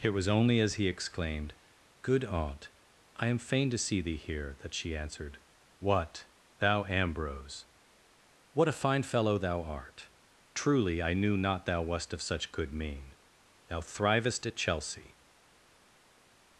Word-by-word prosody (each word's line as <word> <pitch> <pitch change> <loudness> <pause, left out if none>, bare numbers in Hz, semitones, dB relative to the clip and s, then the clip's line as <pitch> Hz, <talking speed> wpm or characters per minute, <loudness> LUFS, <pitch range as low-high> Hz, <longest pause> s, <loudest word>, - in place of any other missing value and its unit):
It 110 - +3
was 100 -2 0
only 115 +3 +6
as 105 -2 +3
he 105 -3 +2
exclaimed, 80 -4 -4 0.5
"Good 130 0 +3
aunt, 75 - -4 0.5
I 115 - 0
am 120 +1 +2
fain 130 +3 +1
to 120 - 0
see 105 -2 +1
thee 85 -2 -4
here!" 75 -2 -7
that - - -11
she 80 -2 -3
answered, 75 0 -9 0.4
"What, 95 -3 0 0.3
thou, 100 0 +4
Ambrose! 80 -7 -2 0.9
What 160 +3 +5
a 150 - 0
fine 135 0 +3
fellow 110 -4 +3
thou 90 -3 -1
art! 75 -5 -11 0.5
Truly 105 -13 +3
I 80 +1 +2
knew 100 +2 +3
not 95 -1 0
thou 85 -2 +1
wast 85 +1 -3
of - - -6
such - - -2
good 70 - -5
mien! 70 -3 -7 0.5
Thou 85 - -5
thrivest 110 +6 +2
at 115 - -4
Chelsea!" - - -2
95 Hz, 150 wpm, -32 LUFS, 80-110 Hz, 0.9 s, only